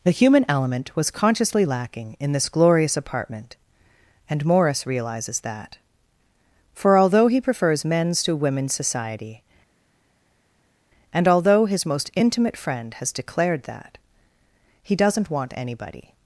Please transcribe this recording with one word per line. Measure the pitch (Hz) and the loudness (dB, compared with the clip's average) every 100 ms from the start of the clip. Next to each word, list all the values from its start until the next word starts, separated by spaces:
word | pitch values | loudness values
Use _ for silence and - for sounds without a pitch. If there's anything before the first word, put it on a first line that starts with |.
The | 180 | 0
human | 170 254 277 254 | 4 6 6 2
element | 139 131 127 - | -2 -2 -4 -6
was | - 151 | -6 -6
consciously | - 208 226 220 214 | 0 0 2 0 0
lacking | 175 123 123 - 110 - | 0 -2 -6 -12 -14 -6
in | 143 | -4
this | 143 - | -2 -2
glorious | 156 170 165 156 151 | 2 4 4 2 -2
apartment: | - 127 - 110 113 - _ _ _ _ _ _ _ | -6 -8 -8 -12 -16 -20 _ _ _ _ _ _ _
and | 151 151 | -4 2
Morris | 180 165 135 131 | 2 2 0 -4
realizes | 127 117 113 110 107 | -4 -4 -8 -8 -8
that. | 117 107 - - _ _ _ _ _ _ _ _ _ | -8 -10 -14 -20 _ _ _ _ _ _ _ _ _
For | - 196 190 | 0 4 6
although | 190 208 233 | 6 6 4
he | 226 | 2
prefers | 247 247 170 151 | 0 0 0 0
men's | 156 165 170 170 | 0 0 0 -2
to | - 156 | -2 -2
women's | 143 135 135 | 0 -2 -4
society, | - 139 123 113 110 110 110 _ _ _ _ _ _ _ _ _ _ _ _ _ _ _ _ _ | -4 -4 -4 -6 -10 -12 -16 _ _ _ _ _ _ _ _ _ _ _ _ _ _ _ _ _
and | 156 180 | 0 4
although | 180 180 208 | 4 4 4
his | 220 196 | 4 0
most | 165 143 - | -2 -4 -4
intimate | - 233 240 233 - | 0 0 2 -2 -2
friend | - 123 113 | -8 -8 -10
has | - 127 | -10 -8
declared | - - - 175 156 | -8 -8 -2 -2 -2
that, | 120 113 - - _ _ _ _ _ _ _ _ | -8 -16 -18 -20 _ _ _ _ _ _ _ _
He | - | -6
doesn't | 196 202 208 196 | 2 2 0 -4
want | 147 127 - | -4 -6 -8
anybody. | 123 117 104 69 _ _ | -10 -10 -14 -16 _ _